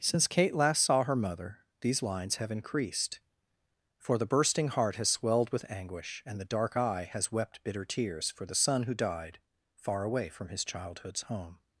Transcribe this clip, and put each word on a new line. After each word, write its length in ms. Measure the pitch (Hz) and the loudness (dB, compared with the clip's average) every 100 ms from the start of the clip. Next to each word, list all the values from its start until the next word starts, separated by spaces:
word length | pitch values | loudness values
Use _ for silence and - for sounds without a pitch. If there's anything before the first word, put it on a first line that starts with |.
Since 240 | - 170 - | 2 2 4
Kate 280 | - 180 | 4 4
last 280 | 156 147 156 | 6 4 6
saw 200 | - 135 | 6 6
her 120 | 127 | 4
mother, 440 | 131 101 87 98 - _ _ | 2 0 -4 -10 -12 _ _
these 200 | 120 127 | 0 0
lines 360 | 113 92 95 - | 0 -2 -2 -4
have 140 | 110 | -2
increased, 680 | 107 - 151 110 - - - _ _ _ _ _ _ _ _ | -6 -4 -2 -2 -2 -4 -6 _ _ _ _ _ _ _ _
for 180 | - 117 | 0 0
the 80 | |
bursting 440 | 110 135 151 - 147 | 4 4 4 2 0
heart 260 | 131 110 | 2 0
has 140 | 104 113 | 2 0
swelled 420 | - 113 117 117 | 2 4 4 4
with 180 | 123 - | -2 -4
anguish, 540 | 101 92 90 - - | -10 -8 -10 -10 -12
and 140 | - 104 | -10 -8
the 60 | |
dark 300 | 95 110 113 | -4 0 0
eye 280 | 139 120 92 | 2 0 -2
has 280 | 87 107 - | -4 -4 -2
wept 320 | 113 107 - | 0 -2 -6
bitter 220 | 110 101 | -6 -6
tears 460 | 95 - 110 80 - | -4 -2 -2 -2 -6
for 160 | - 90 | -6 -4
the 80 | |
son 280 | - - 131 | 0 2 2
who 120 | 120 | -2
died 420 | 113 107 82 82 - _ _ _ | 0 -2 -2 -8 -14 _ _ _
far 280 | _ - 98 | _ -4 -2
away 240 | 104 127 87 | 0 -2 -4
from 220 | - 92 | -8 -10
his 160 | 95 | -6
childhood's 580 | - 87 87 87 95 92 | -6 -6 -10 -10 -8 -10
home. 360 | - 110 85 87 _ _ | -6 -8 -8 -14 _ _